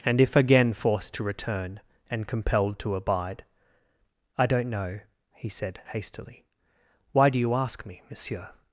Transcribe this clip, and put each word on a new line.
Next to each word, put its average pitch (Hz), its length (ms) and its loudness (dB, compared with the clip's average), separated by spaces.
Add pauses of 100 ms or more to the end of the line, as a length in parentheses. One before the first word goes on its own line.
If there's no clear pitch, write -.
"And 123 160 2
if 131 160 4
again 127 380 6
forced 104 420 -2
to 110 100 -6
return, 101 560 -6 (300)
and 113 180 -4
compelled 104 520 0
to 101 160 -4
abide?" 95 480 -4 (920)
"I 127 80 4
don't 123 240 0
know," 101 300 -4 (340)
he - 140 -10
said, 95 420 -8
hastily. - 560 -10 (680)
"Why 135 180 6
do 127 100 2
you 120 140 2
ask 127 320 -4
me, 92 240 -16
monsieur?" - 420 -8 (220)